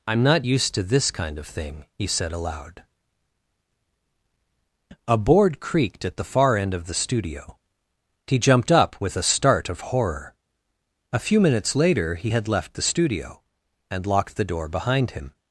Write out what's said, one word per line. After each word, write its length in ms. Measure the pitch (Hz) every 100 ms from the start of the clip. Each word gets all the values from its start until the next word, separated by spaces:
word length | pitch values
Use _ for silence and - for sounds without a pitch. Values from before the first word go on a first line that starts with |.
| -
"I'm 160 | 113
not 240 | 131 165
used 300 | 123 131 -
to 80 | -
this 280 | 92 135 -
kind 280 | - 80 76
of 80 | 73
thing," 380 | - 76 73 -
he 140 | - 101
said 240 | - 85
aloud. 540 | 85 85 78 - - _ _ _ _ _ _ _ _ _ _ _ _ _ _ _ _ _ _ _ _ _ - -
A 80 | 117
board 420 | 104 175 196 139
creaked 460 | - 175 107 -
at 120 | 92 -
the 80 |
far 320 | 98 131 135 107
end 160 | 98
of 140 | 90 85
the 80 |
studio. 640 | 85 - 120 85 69 - _ _ _ _ _ _ _ -
He 120 | 131
jumped 320 | 117 127 -
up 300 | 170 104 -
with 160 | 98 -
a 60 |
start 460 | - - 139 98 -
of 120 | 90
horror. 540 | - 127 101 69 - _ _ _ _ _ _ _ _
A 80 | 120
few 220 | - 214
minutes 340 | 180 117 -
later 400 | 127 170 143 82
he 160 | 85 110
had 200 | 117 107
left 260 | 98 -
the 80 | -
studio, 600 | - - 165 92 64 - _ _ _ _ _
and 140 | 95
locked 320 | 95 98 - -
the 80 |
door 240 | 98 85 78
behind 440 | 87 120 135 123
him. 200 | - 71 _ _